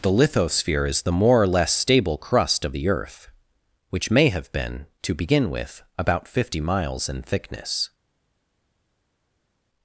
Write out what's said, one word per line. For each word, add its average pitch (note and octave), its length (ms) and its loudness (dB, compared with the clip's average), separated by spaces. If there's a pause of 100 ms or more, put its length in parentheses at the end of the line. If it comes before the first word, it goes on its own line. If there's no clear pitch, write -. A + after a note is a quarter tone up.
The F#2+ 100 2
lithosphere F2 760 2
is - 140 -4
the F2+ 80 -2
more G#2+ 320 4
or G2 40 2
less F2+ 260 2
stable F#2 440 2
crust - 480 0
of C#2+ 80 -4
the C#2+ 180 -4
earth, - 440 -4 (580)
which F#2+ 220 -4
may C#3 180 6
have F2 220 -6
been, B1+ 340 -6 (160)
to - 140 -2
begin C3 340 0
with, A#1+ 320 -8 (160)
about F2 300 -2
fifty - 320 -4
miles D2+ 500 -2
in C2+ 140 -8
thickness. - 680 -6 (2000)